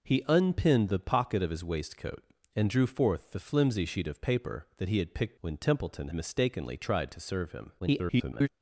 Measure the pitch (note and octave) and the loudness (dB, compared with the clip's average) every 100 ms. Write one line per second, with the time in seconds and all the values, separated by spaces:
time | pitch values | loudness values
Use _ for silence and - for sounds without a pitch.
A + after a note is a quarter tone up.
0 | - C3+ - E3 F#3 F3+ E3 B2+ G2+ F#2+ | 0 0 4 4 4 2 4 4 4 0
1 | - B2 B2 G#2 F2 E2 F2 D#2+ C#2+ - | 2 0 2 -2 -2 -4 -4 -4 -4 -8
2 | - - _ _ _ - G#2+ B2+ C3 - | -8 -10 _ _ _ -2 2 2 2 2
3 | B2 E2 - F#2+ - D3 C#3 G#2 E2+ G2+ | 2 0 -4 -12 -2 2 2 2 -2 -2
4 | D#2 - - B2 - - - _ F#2 G#2 | -4 -4 -2 -2 -2 -10 -12 _ 0 0
5 | E2 - A2 _ E2+ D2+ - D3 E2 - | 0 -2 -4 _ -8 -2 0 0 -2 -6
6 | C#2+ E2 - - B2+ - C2 B1+ - F#2+ | -6 -6 -4 0 0 -2 -8 -8 -2 -2
7 | C#2 - - F#2+ E2+ - - _ F2+ - | -2 -10 -6 -4 -4 -8 -14 _ 0 0
8 | F2 C3 C3+ - C#3+ _ | 2 2 0 0 -2 _